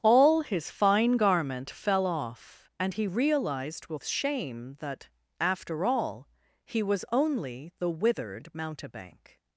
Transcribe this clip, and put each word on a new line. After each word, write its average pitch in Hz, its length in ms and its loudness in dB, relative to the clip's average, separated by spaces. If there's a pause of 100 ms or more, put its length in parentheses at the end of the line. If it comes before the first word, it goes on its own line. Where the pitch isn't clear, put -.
All 277 380 8
his 190 300 -4
fine 220 460 4
garment 160 540 2
fell 190 360 0
off 139 640 -6 (100)
and 190 140 0
he 214 120 -2
realized 185 840 -2
with 156 180 -6
shame 139 720 -4
that, 139 300 -8 (320)
after 170 440 -2
all, 185 440 -2 (360)
he - 200 -2
was 196 280 0
only 175 680 -2
the 175 100 0
withered 156 640 -2
mountebank. 147 840 -10 (160)